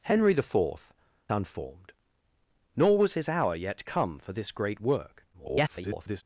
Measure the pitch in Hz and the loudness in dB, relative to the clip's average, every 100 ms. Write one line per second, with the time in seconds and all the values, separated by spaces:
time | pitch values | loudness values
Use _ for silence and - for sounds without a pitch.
0 | - 214 214 160 - 107 80 76 - _ | 2 4 6 4 2 0 0 -4 -18 _
1 | _ _ - 104 92 - 67 76 95 _ | _ _ -2 -2 -2 -8 -12 -14 -20 _
2 | _ _ _ _ _ _ _ - 180 208 | _ _ _ _ _ _ _ 2 4 6
3 | 202 165 156 170 110 85 92 - - 180 | 4 0 -2 0 0 -2 -6 -8 -6 -2
4 | 104 71 - 98 104 - 104 107 113 139 | -2 -4 -8 -8 -8 -4 -4 -2 -2 -2
5 | - - _ - - 135 151 - 90 82 | -4 -20 _ -18 -4 0 0 -4 -8 -8
6 | - 98 | -8 -10